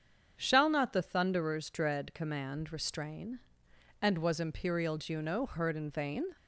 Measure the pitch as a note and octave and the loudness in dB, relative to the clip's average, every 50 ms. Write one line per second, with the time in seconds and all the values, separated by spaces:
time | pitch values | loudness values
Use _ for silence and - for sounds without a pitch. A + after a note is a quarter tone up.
0 | _ - - - _ _ - - - - B3+ C4 D4 D#4 D#4 D4 B3+ - - F#3 | _ -20 -20 -20 _ _ -12 -6 0 6 8 8 8 8 4 4 2 2 2 0
1 | F3 - - F#3 F3+ F#3+ F#3 F3+ D#3+ D#3 D#3 D#3 D3+ - - - D#3+ D3+ D3 C#3+ | 0 2 0 2 2 4 2 2 0 0 -2 -2 -4 -6 -4 0 0 0 0 0
2 | C#3+ - _ - E3 D#3 D3+ C#3+ C3+ C3+ C#3 D3+ D#3+ D3+ D#3+ D3+ - - - E3 | -4 -8 _ -6 -4 -2 -2 -4 -4 -4 -4 -4 -6 -6 -6 -6 -6 -6 -4 -6
3 | D3 D3+ D#3 D#3+ D#3+ A3 B3+ A#3 - - - _ _ _ - - - - - - | -6 -6 -8 -8 -8 -8 -10 -10 -12 -20 -20 _ _ _ -20 -20 -20 -20 -8 0
4 | - G#3 F#3+ E3 D#3 E3+ D#3+ D#3 E3 D#3+ - - - F3+ E3+ E3+ E3 D#3+ D#3 D#3 | 0 2 2 4 2 2 2 2 -2 -4 -4 -4 -2 -2 0 0 0 0 -2 -4
5 | - - D#3+ D#3 D#3 D#3 E3+ A3 C#4 - - D#3+ E3+ E3 D#3 D#3 D3+ D3+ - D#3 | -4 -4 -4 -2 -2 -2 -2 -2 -2 -4 -2 -2 0 0 0 -2 -4 -4 -4 -4
6 | D3 C#3+ D3 G#3 E4 F#4+ E4 _ _ | -4 -2 -2 -4 -4 -6 -6 _ _